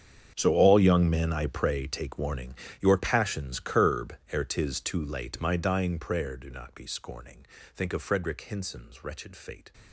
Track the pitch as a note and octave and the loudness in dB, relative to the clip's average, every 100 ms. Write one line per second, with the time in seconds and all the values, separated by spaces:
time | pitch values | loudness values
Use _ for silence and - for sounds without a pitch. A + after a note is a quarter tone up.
0 | - - - - F#2 E2+ F#2+ G2+ F#2 F2 | -20 -20 -18 0 2 6 8 8 8 6
1 | E2+ D#2+ D#2+ D#2 D2 - D2+ C#2+ C2+ - | 4 2 0 0 -2 0 -2 -2 -6 -6
2 | C#2 - D2 C2+ B1 C2 - - F#2+ F#2+ | -8 -4 -4 -4 -8 -12 -16 0 4 4
3 | - A#2+ G#2 - C2+ B1+ - A#2 F#2 B1+ | 4 0 0 -4 -6 -8 0 4 4 2
4 | C2+ - _ D2+ C#2 - D2 C2 - F2 | -6 -14 _ -4 -2 -2 -2 -4 -4 -4
5 | D2 C2+ A#1 - E2 F2 F#2 F#2+ F#2 E2 | -4 -6 -8 -4 -2 0 0 0 0 -4
6 | - F2 C2+ B1+ C2+ B1+ B1 - - - | -4 -4 -4 -8 -12 -14 -14 -16 -12 -10
7 | - A#1+ A#1 - - - - - F2+ F2 | -10 -14 -16 -20 -20 -20 -20 -6 -4 -4
8 | - G2 E2+ D2+ - G#2 F#2 C2+ A1+ - | 0 0 0 -6 -8 -6 -6 -10 -16 -12
9 | D2+ D2+ G2+ F#2+ - A1 - - - | -12 -10 -14 -14 -16 -16 -20 -20 -20